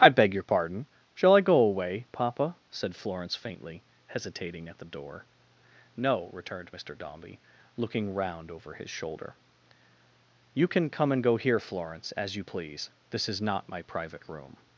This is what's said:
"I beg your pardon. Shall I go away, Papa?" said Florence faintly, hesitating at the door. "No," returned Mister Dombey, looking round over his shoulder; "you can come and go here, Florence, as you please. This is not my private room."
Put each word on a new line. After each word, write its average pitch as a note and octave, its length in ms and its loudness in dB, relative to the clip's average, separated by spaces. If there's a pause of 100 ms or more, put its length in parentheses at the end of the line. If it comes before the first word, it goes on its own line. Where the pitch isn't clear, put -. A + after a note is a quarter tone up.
"I F#3 60 12
beg A2+ 240 6
your G2 100 -2
pardon. F#2 440 -2 (260)
Shall F#3+ 220 8
I G3+ 60 8
go F3+ 160 6
away, G2 540 2
Papa?" C#3 440 -2 (160)
said F#2 240 -6
Florence F2+ 400 -6
faintly, E2+ 480 -12 (240)
hesitating E2+ 600 -8
at E2 120 -18
the - 60 -16
door. D2+ 420 -14 (680)
"No," A#2 380 -2
returned F2+ 400 -12
Mister D2 240 -14
Dombey, E2 460 -14 (360)
looking A2 380 -2
round E2+ 380 -4
over D#2+ 220 -14
his - 160 -12
shoulder; - 440 -10 (1200)
"you E3 140 4
can E3+ 200 2
come C#3+ 220 2
and C3 100 2
go A#2 160 4
here, A#2 220 2
Florence, E2 540 -8
as G2 240 -6
you G2 80 -8
please. D#2+ 460 -10 (200)
This - 180 -4
is G#2 140 -4
not G2+ 260 -4
my F2 140 -10
private E2 460 -10
room." D2 300 -14 (180)